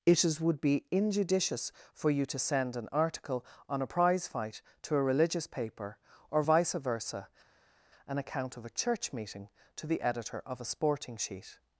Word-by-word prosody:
It 175 0 +8
is 160 -1 +1
would 165 -3 +2
be 140 0 +2
injudicious 190 - +2 0.2
for 155 - +1
you 140 -1 +2
to 135 0 -4
send 130 -2 +1
an 120 -3 -6
article 150 -5 0 0.2
on 140 -1 -1
a 135 - -1
prize 175 +3 +3
fight 110 -3 -6 0.2
to 150 - -1
a 140 - +4
religious 160 +5 +3
paper 110 -4 -7 0.3
or, 155 +1 +4
vice 160 +2 +5
versa, 125 -10 -3 0.8
an 140 - -3
account 130 -2 -4
of 120 - -12
a 115 - -9
church 240 - 0
meeting 105 -4 -8 0.3
to - - -7
the 165 +1 0
editor 120 -1 -2
of 130 -1 -7
a - - -8
sporting 145 -1 -1
sheet. 95 -3 -6
140 Hz, 180 wpm, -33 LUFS, 120-165 Hz, 0.8 s, It